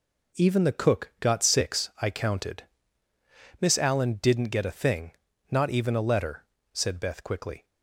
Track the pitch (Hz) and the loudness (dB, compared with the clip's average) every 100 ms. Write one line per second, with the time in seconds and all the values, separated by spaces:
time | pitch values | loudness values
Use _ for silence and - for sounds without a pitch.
0 | _ _ _ - 180 196 170 - - 117 | _ _ _ 2 2 4 2 4 2 2
1 | - _ 117 113 - 131 - - - - | -2 _ 0 2 2 2 0 -4 -6 -4
2 | 107 - 110 98 - - - _ _ _ | -4 -2 -2 -2 -6 -12 -18 _ _ _
3 | _ _ _ _ - _ 180 - 139 135 | _ _ _ _ -20 _ 0 2 2 2
4 | 123 107 123 120 117 107 98 - 143 87 | 0 2 2 2 0 -2 -4 -2 -2 0
5 | 82 _ _ _ _ 131 143 123 120 117 | -6 _ _ _ _ -2 0 0 0 -2
6 | 110 110 85 73 _ _ _ - 107 90 | 0 0 0 -10 _ _ _ -4 -4 -4
7 | 92 - - 95 87 - _ _ | -6 -8 -8 -6 -6 -12 _ _